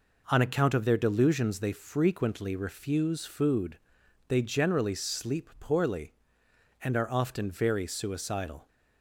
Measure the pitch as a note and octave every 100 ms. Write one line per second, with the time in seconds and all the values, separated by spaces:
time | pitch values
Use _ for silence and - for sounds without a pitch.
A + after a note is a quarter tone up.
0 | _ _ - C3 B2 C3+ C#3 B2 A2 A2+
1 | A2+ G#2 C3+ C#3 A2+ F#2+ G#2 G2 - C#3+
2 | E3+ F3+ A#2+ G2+ G2 F#2+ F#2+ - - D3
3 | D#3 D#3+ - - D3 B2 F2 - _ _
4 | _ _ _ B2+ A#2 - D#3+ E3+ G#2+ F#2
5 | - - A2+ D#3 - - - D#3 D#3+ F2
6 | D2+ _ _ _ _ _ _ _ B2+ A#2
7 | A2+ B2+ B2 - G2+ F2+ A2+ G#2+ F2 -
8 | G#2 F#2 - G2+ F2+ D2+ _ _ _ _